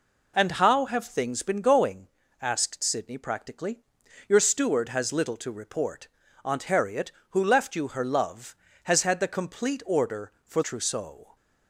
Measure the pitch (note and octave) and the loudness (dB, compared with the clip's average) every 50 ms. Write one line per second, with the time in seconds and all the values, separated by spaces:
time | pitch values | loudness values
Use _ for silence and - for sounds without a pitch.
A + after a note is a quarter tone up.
0 | _ _ _ _ _ _ _ F#3+ G3 F3+ F3 - F3+ G#3 B3+ C#4 C4+ - A3+ A#3+ | _ _ _ _ _ _ _ 2 2 2 2 4 6 6 6 4 0 -2 -4 -6
1 | A3 - - D3 B2 A#2+ B2 - - - G3 G3+ G3 B3 C#4 C4+ F#3 A2 F#2+ F#2+ | -6 -4 -4 -2 -2 -2 -4 -6 -4 -4 -6 0 4 4 4 6 4 2 -2 -10
2 | F#2+ _ _ _ _ _ _ _ C3 B2 A#2 - - - - _ - - - A#2 | -20 _ _ _ _ _ _ _ -4 -4 -2 -2 -2 -4 -4 _ -4 -4 -4 -4
3 | G2+ - B2 C#3 - C3+ A2+ G#2+ - - - - D#3+ G3 A#3 _ _ _ _ _ | -6 -10 -14 -12 -6 -6 -6 -6 -6 -14 -12 -8 -8 -8 -8 _ _ _ _ _
4 | _ _ - - - _ G3 G#3 G#3 - - - C#4 A#3+ D3+ A#2+ A#2 A2 B2 C3 | _ _ -20 -20 2 _ 6 6 6 4 2 2 2 2 2 2 0 0 -2 -2
5 | B2 - C#3 D#3+ D#3+ B2+ A2+ - - C3 A2 G#2 G#2+ _ - D#3+ C#3+ G#2 - - | -2 0 -2 -2 -2 -2 -4 -6 -8 -10 -10 -10 -14 _ -4 -4 -4 -4 -4 -10
6 | - _ _ _ _ _ _ - _ C3 C#3 C3 - - F#3 F3 A2+ G2 G#2 C3 | -20 _ _ _ _ _ _ -10 _ -4 -4 -4 -2 0 0 0 0 0 -4 -8
7 | - - _ _ _ _ - F#3+ F#3+ F#3+ A#3+ C4+ - - - F3 D3 B2 - C3 | -8 -8 _ _ _ _ -2 0 2 4 4 2 2 0 -6 -6 -6 -4 -4 -4
8 | B2+ B2+ C#3 C#3 A2 F2 G2 A2+ B2 - - _ _ _ _ _ _ - F3 D#3+ | -4 0 0 0 0 0 -6 -16 -20 -20 -20 _ _ _ _ _ _ 2 2 2
9 | - F#3 F#3 F3+ G3 F#3 - F#3+ F3+ - - - A#3+ C4 C#4+ C4 - - F3+ D3+ | 4 2 0 0 -2 -2 -2 -6 -6 -6 -6 -4 -4 -4 -4 -4 -4 0 2 2
10 | B2 - A2 G#2 G#2 - _ _ _ _ - D#3+ D3+ - - A2+ - - - A#2 | 2 2 -2 -10 -10 -12 _ _ _ _ -2 -2 -2 0 -4 -6 -6 -4 -4 -4
11 | F#2+ D#2 C#2 - - _ _ _ _ _ _ _ _ | -8 -8 -16 -20 -20 _ _ _ _ _ _ _ _